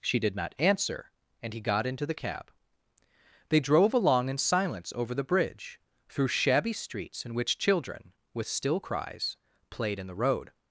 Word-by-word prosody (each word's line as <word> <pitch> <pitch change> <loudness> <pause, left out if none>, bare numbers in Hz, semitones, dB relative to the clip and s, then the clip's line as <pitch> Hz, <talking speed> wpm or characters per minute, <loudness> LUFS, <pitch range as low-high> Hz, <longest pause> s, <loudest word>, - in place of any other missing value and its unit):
She 125 - +1
did 105 -3 0
not - - -5
answer, 195 +5 +2 0.3
and 115 -2 -7
he 115 - -8
got 105 0 +1
into 130 +3 -3
the 160 - -2
cab. - - -7 1.0
They 155 - +6
drove 155 - +5
along 130 - +4
in 135 - -3
silence 180 - +1
over 120 0 -3
the 140 - -2
bridge, 180 +6 -1 0.3
through 135 -1 0
shabby 140 - +3
streets - - -7
in 120 - -8
which 120 0 0
children, 195 -4 0 0.2
with - - -5
still - - 0
cries, - - -4 0.3
played 105 -2 -3
in 95 - -8
the 90 - -11
road. 130 +6 0
130 Hz, 175 wpm, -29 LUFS, 115-165 Hz, 1.0 s, They